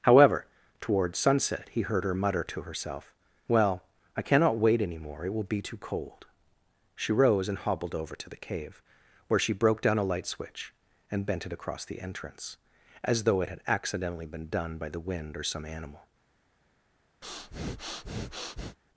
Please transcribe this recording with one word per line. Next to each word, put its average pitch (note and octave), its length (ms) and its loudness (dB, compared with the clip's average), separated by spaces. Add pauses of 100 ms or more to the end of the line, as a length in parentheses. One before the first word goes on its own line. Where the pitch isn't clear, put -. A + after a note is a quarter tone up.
However, B2 460 8 (320)
toward F#2 360 0
sunset - 560 0
he A#2 100 0
heard G2 220 0
her F#2+ 120 -2
mutter F#2+ 280 0
to - 180 -8
herself, D#2+ 520 -10 (340)
"Well, G#2 360 2 (340)
I G#2+ 60 -4
cannot C#3+ 340 4
wait A2+ 240 4
any F2 160 -2
more, D#2 280 -8
it F#2+ 80 0
will A2 100 -2
be G2+ 180 -2
too - 180 -8
cold." - 500 -8 (680)
She - 180 -4
rose G#2+ 360 4
and G2 100 -2
hobbled F2 360 -2
over D#2+ 200 -4
to - 140 -14
the - 80 -14
cave, - 440 -8 (460)
where G#2 120 4
she - 140 0
broke A2 280 4
down A2 180 4
a G2+ 60 2
light F2+ 220 -2
switch - 460 -10 (380)
and G2+ 160 -2
bent F#2+ 200 -2
it F2 60 -8
across - 320 -8
the - 160 -10
entrance, - 560 -12 (460)
as A2+ 220 0
though G2+ 160 4
it E2+ 80 -2
had F2 180 -12
accidentally F2 600 -4
been D#2+ 220 -10
done E2 280 -4
by D#2+ 120 -6
the E2 120 -6
wind D#2+ 360 -6
or D#2 60 -6
some D2+ 220 -6
animal. D#2 440 -12 (3000)